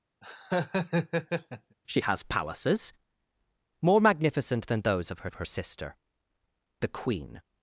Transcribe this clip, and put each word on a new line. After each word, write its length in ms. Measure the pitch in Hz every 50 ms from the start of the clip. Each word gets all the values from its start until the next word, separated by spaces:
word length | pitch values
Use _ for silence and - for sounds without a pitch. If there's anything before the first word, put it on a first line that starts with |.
| _ _ _ _ - - - - - - 185 180 165 - - 190 175 - - 170 160 - - 165 165 _ 175 160 - _ - 110 _ _ _ _ _
"She 160 | - - 135
has 220 | - - 98 -
palaces?" 680 | - - - 98 80 76 - - - 131 190 220 - - - _ _ _ _ _ _ _ _ _ _ _ _ _ _ _ _ _
"More 200 | - 170 196 214
magnificent 680 | 214 214 196 151 156 151 - 147 127 - 127 117 -
than 140 | - 120 110
those 300 | - 113 98 90 85 -
of 100 | 92 -
her 100 | -
of 100 | 92 -
her 100 | - 87
sister, 500 | - - - 87 - - - 78 69 - _ _ _ _ _ _ _ _ _ _ _ _ _ _ _ _ _
the 80 | -
queen." 540 | - - - - 131 110 82 69 57 55 - _ _ _ _